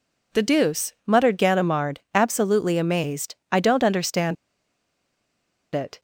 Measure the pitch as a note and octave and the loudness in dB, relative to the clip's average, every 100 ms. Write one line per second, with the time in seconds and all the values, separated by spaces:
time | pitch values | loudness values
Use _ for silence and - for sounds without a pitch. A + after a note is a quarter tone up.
0 | _ _ _ A3 G#3+ D4+ F3+ D#3 - _ | _ _ _ -4 2 2 2 -2 -8 _
1 | - A3+ B3+ F#3+ F#3 F#3 F3+ D3+ D3 C#3+ | 0 2 2 2 2 2 0 0 -4 -8
2 | _ G3 A3+ - G3+ G#3 F3+ E3+ E3 F3 | _ 0 0 0 0 0 0 0 0 -2
3 | D3 C#3+ - - _ F#3 G#3+ C4 A3 G3 | -4 -6 -10 -16 _ 0 2 2 2 0
4 | E3+ F3+ E3+ E3 _ _ _ _ _ _ | -2 -2 -2 -6 _ _ _ _ _ _
5 | _ _ _ _ _ _ _ D3 B2 - | _ _ _ _ _ _ _ -8 -8 -12